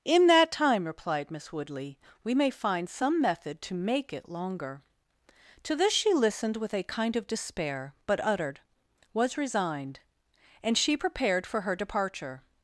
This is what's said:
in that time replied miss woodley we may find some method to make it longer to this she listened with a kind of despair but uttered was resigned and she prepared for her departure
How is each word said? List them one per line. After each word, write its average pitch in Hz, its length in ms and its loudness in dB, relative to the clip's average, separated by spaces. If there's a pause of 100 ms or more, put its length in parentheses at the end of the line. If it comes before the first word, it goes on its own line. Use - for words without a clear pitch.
in 349 240 6
that 330 240 8
time 233 360 2
replied 156 420 -4
miss 156 240 -12
woodley 143 460 -8 (240)
we 226 100 -2
may 277 160 4
find 185 400 -2
some 302 320 0
method 165 400 -2
to - 140 -8
make 233 360 -2
it 143 160 -10
longer 170 540 -6 (840)
to 311 120 -2
this 381 180 2
she - 180 2
listened 220 460 2
with 220 160 -6
a 202 80 -2
kind 226 340 -4
of 226 120 -2
despair 143 680 -6 (140)
but 208 160 2
uttered 180 380 -2 (520)
was 240 240 -2
resigned 170 640 -4 (640)
and 226 120 0
she 294 220 2
prepared 247 500 0
for 220 160 -4
her 185 140 -2
departure 185 680 -6 (200)